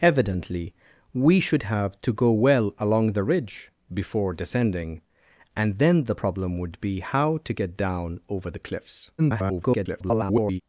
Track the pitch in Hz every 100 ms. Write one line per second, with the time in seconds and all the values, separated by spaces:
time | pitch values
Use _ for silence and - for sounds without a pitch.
0 | 170 139 101 92 - 90 85 _ _ _
1 | _ 127 139 190 - 151 101 107 101 -
2 | - 107 120 110 127 135 104 - 104 110
3 | 110 101 98 180 110 - - _ _ 90
4 | - 110 95 87 90 123 117 90 80 80
5 | _ _ _ _ _ - 107 98 151 175
6 | 113 101 101 92 92 90 87 - 101 95
7 | - 135 151 160 - 110 95 92 95 90
8 | 85 85 _ 98 87 101 - 90 - -
9 | - - 156 110 98 92 123 120 95 -
10 | 92 110 98 110 104 92